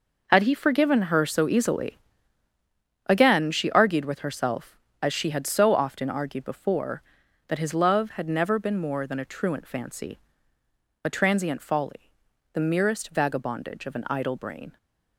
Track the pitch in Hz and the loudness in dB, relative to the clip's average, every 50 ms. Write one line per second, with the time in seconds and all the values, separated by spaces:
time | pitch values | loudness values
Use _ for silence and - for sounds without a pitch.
0 | _ _ _ _ _ _ 180 196 208 247 277 - - 302 254 294 302 294 294 233 | _ _ _ _ _ _ 4 6 6 4 0 2 0 2 4 4 4 4 4 2
1 | 190 165 170 156 156 147 - - 156 - - 233 226 - - - - - - _ | 2 2 2 2 2 2 0 0 0 2 2 0 2 0 -2 -2 -4 -8 -10 _
2 | _ _ _ _ _ _ _ _ _ _ _ _ _ _ _ _ _ _ _ _ | _ _ _ _ _ _ _ _ _ _ _ _ _ _ _ _ _ _ _ _
3 | _ - 196 190 254 269 208 156 156 156 156 - - 165 - 185 220 214 175 151 | _ 0 6 6 8 8 8 4 2 0 -2 -2 -4 4 4 4 4 6 2 -2
4 | 139 139 139 - - 143 - - - 127 117 - - - _ _ _ _ _ _ | -2 -2 -6 -6 -6 -8 -4 -2 -2 -2 -2 -4 -8 -16 _ _ _ _ _ _
5 | - 147 - - - 165 151 143 - - - - 202 220 196 - 139 135 - - | -4 -4 -2 -2 -4 -2 -4 -4 -4 -2 2 4 4 4 4 2 0 -2 -4 -6
6 | 131 135 - 139 147 139 - 135 131 - 131 _ _ 202 190 151 131 131 120 - | -6 -4 -4 -4 -6 -6 -8 -10 -10 -10 -14 _ _ -2 -2 -2 -4 -6 -8 -10
7 | _ _ _ _ _ _ _ _ _ - 156 147 160 147 156 165 175 180 196 214 | _ _ _ _ _ _ _ _ _ -8 -6 -4 -4 -4 0 2 2 4 4 2
8 | 220 220 - - 170 160 160 160 170 190 220 220 202 202 208 190 165 147 139 139 | 0 -2 -8 -8 -4 -2 0 0 0 0 0 -2 -2 -4 -4 -2 -4 -4 -4 -4
9 | 139 135 135 135 131 _ - - - 185 151 - - - - 131 120 - - - | -4 -6 -6 -8 -8 _ -6 -4 -2 -2 -2 -4 -8 -10 -10 -10 -10 -10 -10 -10
10 | - - - _ _ _ _ _ _ _ _ _ _ _ _ _ _ _ _ _ | -10 -10 -10 _ _ _ _ _ _ _ _ _ _ _ _ _ _ _ _ _
11 | _ 165 - - 196 190 202 196 185 165 139 127 - - 156 151 143 - - - | _ -8 -2 0 2 2 2 2 0 -2 -4 -6 -4 -2 -2 -2 -2 -4 -10 -18
12 | _ _ _ _ _ _ _ _ _ _ _ 165 156 160 165 175 196 214 220 - | _ _ _ _ _ _ _ _ _ _ _ -2 0 0 2 2 0 0 -2 -4
13 | - - - 160 147 143 139 131 - 123 120 120 127 - - - - 135 - 127 | -10 -4 -2 0 0 0 -2 -4 -4 -6 -8 -6 -10 -12 -12 -10 -12 -10 -8 -8
14 | - - 139 139 127 131 127 - - 107 85 67 - 82 _ _ _ _ _ _ | -6 -4 -4 -2 -2 -4 -6 -6 -8 -12 -12 -12 -16 -18 _ _ _ _ _ _
15 | _ _ _ | _ _ _